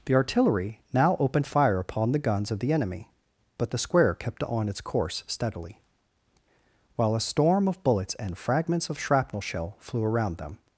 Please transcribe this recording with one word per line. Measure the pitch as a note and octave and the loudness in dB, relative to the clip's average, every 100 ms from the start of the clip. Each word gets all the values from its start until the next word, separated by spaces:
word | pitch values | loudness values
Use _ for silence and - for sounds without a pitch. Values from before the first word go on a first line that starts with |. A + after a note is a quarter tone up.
The | - | 4
artillery | C3 C3 A#3+ B3+ G#2 G2 A2+ _ | 2 4 2 2 2 -2 -10 _
now | B2+ D#3 F3 | 2 2 2
opened | C#3 D3 C3+ | 0 0 0
fire | C#3+ C3+ F#2+ | 2 4 2
upon | F#2 - A2+ | -2 -2 0
the | D3 | 0
guns | B2 G2+ G#2 | 0 -2 -2
of | G#2+ | -4
the | B2 | 0
enemy, | D#3+ G#2 F2 - _ _ _ _ - | 0 -2 -6 -14 _ _ _ _ -4
but | A#2 | -4
the | B2 | -2
square | - F3 B2 | 0 4 4
kept | - - - | 2 -6 -6
on | - A#2 G#2 | -4 -2 -2
its | G2 | -4
course | - B2 E2 - - | -4 -2 -2 -6 -10
steadily, | - A#2 F2+ E2+ - _ _ _ _ _ _ _ _ _ _ _ | -6 -6 -6 -12 -16 _ _ _ _ _ _ _ _ _ _ _
while | - A2+ A2 | 0 0 2
a | |
storm | - - D#3 F#3+ G3 | 0 2 4 4 2
of | F3+ | 0
bullets | C#3 G#2+ F#2 | 2 2 0
and | - G2+ F2+ | -6 -8 -6
fragments | - C#3 E3 E3+ - | 0 0 0 -2 -4
of | D3 | -8
shrapnel | - C#3 C3 G#2 | 2 2 2 -6
shell | - F#2 E2+ - | -6 -6 -6 -10
flew | - A#2+ | -6 -2
around | A2 A#2 G#2+ D#2+ | 0 2 0 -4
them. | D#2 G2 _ | -10 -12 _